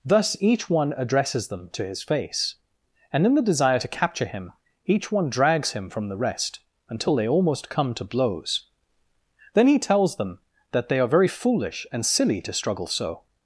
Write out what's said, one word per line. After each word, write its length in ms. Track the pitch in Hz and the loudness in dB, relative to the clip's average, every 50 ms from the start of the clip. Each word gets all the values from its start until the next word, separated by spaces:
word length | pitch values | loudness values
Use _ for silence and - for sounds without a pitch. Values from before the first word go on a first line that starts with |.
| _ | _
Thus 320 | 131 196 220 196 - - - | 4 2 4 4 2 -2 0
each 300 | 190 214 240 214 - - | 2 2 2 2 0 -2
one 240 | 180 160 147 143 147 | 0 0 0 0 -2
addresses 500 | - 127 110 131 135 135 - - 123 98 | -4 -2 0 2 0 0 0 -4 -4 -4
them 220 | - 104 90 90 87 - | -4 -10 -12 -12 -12 -8
to 120 | - 104 | -8 -6
his 160 | 95 95 - | -6 -6 -10
face, 540 | - - 151 139 95 - - - - - - _ _ _ _ _ _ _ _ _ _ _ - | -4 -2 -2 -2 -2 -4 -6 -4 -6 -6 -8 _ _ _ _ _ _ _ _ _ _ _ 0
and 120 | 139 175 | 2 4
in 100 | 233 277 | 4 4
the 60 | 302 | 4
desire 380 | 247 214 170 135 143 131 131 123 | 2 2 2 2 4 2 2 2
to 80 | - | -2
capture 380 | - - - 180 170 - - 127 | -4 -2 -2 -2 -2 -2 -6 -6
him, 280 | - - 98 92 90 - _ _ _ _ _ _ | -6 -6 -12 -12 -14 -18 _ _ _ _ _ _
each 260 | - 196 220 - - | 0 0 0 0 -2
one 180 | 208 202 175 139 | -2 0 0 0
drags 420 | 110 127 135 151 165 160 131 - | 2 2 4 4 4 2 -2 -4
him 180 | - 107 95 90 | -6 -6 -10 -6
from 200 | - 110 104 101 | -6 -6 -6 -4
the 80 | 98 | -4
rest, 420 | 98 123 113 - - - - - - _ _ _ _ _ _ | -4 -4 -4 -4 -6 -8 -8 -8 -14 _ _ _ _ _ _
until 260 | 123 107 - - 156 | -10 -4 0 0 0
they 120 | 120 107 | 2 2
almost 420 | 113 139 180 190 165 139 - - - | 2 2 2 2 2 0 -2 -8 -6
come 240 | - - 139 127 113 | -2 -2 -2 -2 -4
to 100 | - - | -6 -8
blows. 640 | 98 - 123 131 117 92 78 - - - - _ _ _ _ _ _ _ _ _ _ _ _ _ _ _ _ _ _ _ | -6 -2 0 0 0 -2 -4 -6 -6 -6 -6 _ _ _ _ _ _ _ _ _ _ _ _ _ _ _ _ _ _ _
Then 140 | 202 240 | 4 6
he 120 | 277 294 269 | 6 6 4
tells 360 | - - 202 202 196 170 - | 2 2 2 4 4 2 0
them 240 | - 104 95 90 - _ _ _ _ _ _ | -4 -6 -6 -8 -12 _ _ _ _ _ _
that 180 | - 123 120 - | -4 -4 0 0
they 100 | 139 131 | 2 2
are 80 | 127 | 2
very 200 | 120 147 175 190 | 4 4 4 4
foolish 580 | 180 - - - 240 247 175 107 85 - - - - | 4 0 -2 0 0 0 0 -2 -4 -6 -10 -12 -8
and 140 | - 117 117 | -6 -4 -2
silly 360 | - - - 277 196 113 90 | 0 0 2 2 2 0 -2
to 120 | - - 95 | -4 -6 -6
struggle 340 | - - 117 101 98 90 | -4 -2 -2 -4 -4 -6
so. 340 | - - - 110 82 82 - _ _ _ _ _ | -6 -6 -6 -4 -6 -8 -10 _ _ _ _ _